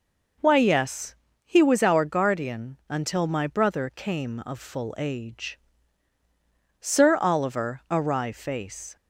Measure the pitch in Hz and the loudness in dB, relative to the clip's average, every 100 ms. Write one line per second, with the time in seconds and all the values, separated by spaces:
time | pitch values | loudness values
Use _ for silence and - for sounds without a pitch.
0 | _ _ _ _ 302 285 226 147 131 - | _ _ _ _ 4 6 6 4 0 -8
1 | - _ _ _ _ 349 285 247 208 160 | -14 _ _ _ _ 4 6 4 4 4
2 | 151 180 196 185 131 113 120 135 _ 147 | 2 0 0 0 -4 -8 -10 -16 _ -6
3 | 151 185 165 160 147 - 214 147 131 - | -2 -2 0 0 -2 0 0 0 -6 -8
4 | 208 165 127 117 - 131 - 135 117 - | -6 -6 -6 -8 -10 -12 -10 -8 -8 -6
5 | 147 127 113 117 - - _ _ _ _ | -6 -6 -10 -12 -14 -14 _ _ _ _
6 | _ _ _ _ _ _ _ _ - - | _ _ _ _ _ _ _ _ -4 4
7 | 294 320 180 165 135 123 117 131 _ 170 | 4 4 0 0 -2 -4 -6 -8 _ -2
8 | 151 135 123 110 - 131 98 - - - | 0 -2 -4 -8 -8 -8 -10 -16 -18 -20